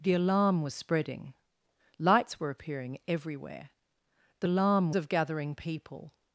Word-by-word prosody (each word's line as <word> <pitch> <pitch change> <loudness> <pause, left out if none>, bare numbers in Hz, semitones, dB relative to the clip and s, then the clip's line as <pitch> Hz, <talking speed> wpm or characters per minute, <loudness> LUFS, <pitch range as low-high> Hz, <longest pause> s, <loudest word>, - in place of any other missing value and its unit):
The 185 +3 +3
alarm 190 -1 +4
was 140 -3 -5
spreading. 155 -4 -3 0.6
Lights 195 +8 +4
were 155 -3 -3
appearing 135 -2 -8
everywhere.... 160 -4 -6 0.7
The 185 - -1
alarm 190 -1 +3
of 180 -6 0
gathering 155 -2 -1
people 160 0 -10
165 Hz, 125 wpm, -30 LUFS, 150-185 Hz, 0.7 s, alarm